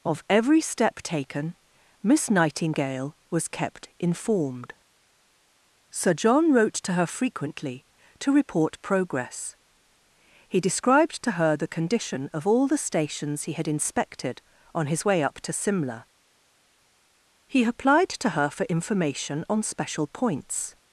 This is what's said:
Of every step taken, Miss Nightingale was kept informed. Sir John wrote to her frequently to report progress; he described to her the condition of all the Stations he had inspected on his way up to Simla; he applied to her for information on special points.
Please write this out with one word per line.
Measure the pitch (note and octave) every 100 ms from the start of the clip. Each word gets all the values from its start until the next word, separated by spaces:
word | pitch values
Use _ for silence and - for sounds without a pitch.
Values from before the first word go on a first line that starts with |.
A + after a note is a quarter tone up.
Of | D#3 D3+ -
every | G3+ A#3+ D#4+
step | - - A3+ -
taken, | - D#3 C3 C#3+ D#3+ - _ _ _ _
Miss | G3 D#4 -
Nightingale | F#3+ D#3 - E3 D3+ C3+ C3 C#3 - _
was | E3+ -
kept | - D#3 - - _
informed. | F3 E3+ - G#3 C#3 B2+ A#2+ - _ _ _ _ _ _ _ _ _ _ _
Sir | - G3
John | D#3 A3 C4+ E4
wrote | B3+ G#3+ -
to | -
her | F3+
frequently | E3+ - B3+ - D3 - D3 B2 _ _ _ _
to | C4+
report | C#4+ - E3+ D#3 -
progress; | - F#3+ F#3 C3+ B2 - - - _ _ _ _ _ _ _ _ _
he | F#3+
described | F3+ - - C4+ E4 -
to | B3+ F3
her | D#3+
the | D3+ D#3+
condition | - E3 A#3 - C3+ C#3
of | D#3 E3+
all | A#3 C4+
the | D4+
Stations | - F3+ D3+ - D3 D3
he | -
had | D#3+ D#3+
inspected | D3+ - - - - C3+ A#2+ _ _ _
on | E3+ C#3
his | D#3+
way | G#3+ F#3
up | C#3 -
to | -
Simla; | - - G3 C3+ A#2 - _ _ _ _ _ _ _ _ _ _ _ _ _
he | _ C4+
applied | A#3 - C4+ D4+ F#4+ -
to | A#3 D#3
her | D3
for | - G3
information | E3 - G3+ D#3 - - D3 -
on | G#3+
special | G#3+ - G3+ - D3+
points. | - B3 C#3 - - - _ _